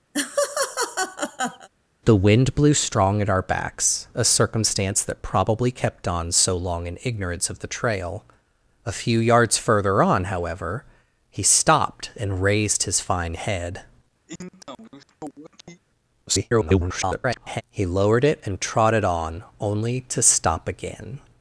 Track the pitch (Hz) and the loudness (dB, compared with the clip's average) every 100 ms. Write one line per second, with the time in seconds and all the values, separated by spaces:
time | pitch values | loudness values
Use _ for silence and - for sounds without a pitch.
0 | _ - 277 - 554 605 523 - 466 - | _ -4 -2 0 -2 -2 -4 -4 -4 -4
1 | - - 302 - 254 - - _ _ _ | -6 -6 -8 -6 -8 -8 -20 _ _ _
2 | - 107 101 110 131 - 147 143 - 113 | 4 6 6 6 4 4 4 4 0 2
3 | 95 104 104 92 - 85 82 - - - | 2 2 0 0 0 -4 -4 -4 -2 -2
4 | - - 110 - 113 113 107 - 95 101 | -6 -2 0 2 2 2 0 0 0 -2
5 | - - - 101 95 113 123 - 117 - | -4 -8 -2 0 2 0 0 -2 -4 -4
6 | - 87 85 85 - 92 90 85 87 87 | -6 -4 0 0 2 0 -2 -4 -6 -6
7 | 127 110 90 87 - 95 - - 123 101 | -6 -4 -6 -4 -6 -6 -10 -4 -2 -2
8 | 87 98 - _ _ _ _ _ - - | -6 -10 -14 _ _ _ _ _ -10 -4
9 | - 113 113 117 117 - - 107 98 101 | 0 2 6 6 4 2 2 2 4 2
10 | 185 123 92 92 85 85 85 117 - _ | 4 2 0 -4 -4 -6 -6 -8 -12 _
11 | _ _ _ - 98 - - 151 - - | _ _ _ -4 2 2 4 2 2 -6
12 | - - 101 92 98 104 104 - - - | -18 -8 -4 0 2 2 2 -2 -2 -4
13 | - 92 85 85 - 95 87 95 - _ | -2 -2 -2 -6 -4 -4 -6 -10 -16 _
14 | _ _ _ - 180 185 - 127 - 139 | _ _ _ -16 -16 -16 -18 -18 -18 -20
15 | _ _ 151 - 156 - - 170 _ _ | _ _ -16 -16 -20 -20 -20 -20 _ _
16 | _ _ - 98 - 117 80 95 90 - | _ _ -4 -4 0 0 2 2 2 -4
17 | 92 - 127 - - - - - 92 92 | -4 -2 -4 -4 -6 -10 -8 -4 -2 2
18 | 101 117 143 160 - 92 - - 110 110 | 2 4 2 0 -6 -6 -2 2 4 4
19 | 98 85 80 82 - _ 107 107 117 127 | 2 0 -4 -8 -14 _ -4 -2 -2 -4
20 | 127 - - - 90 82 - - 87 - | -4 2 2 4 0 -2 -6 -8 -12 -12
21 | 95 139 _ _ | -14 -14 _ _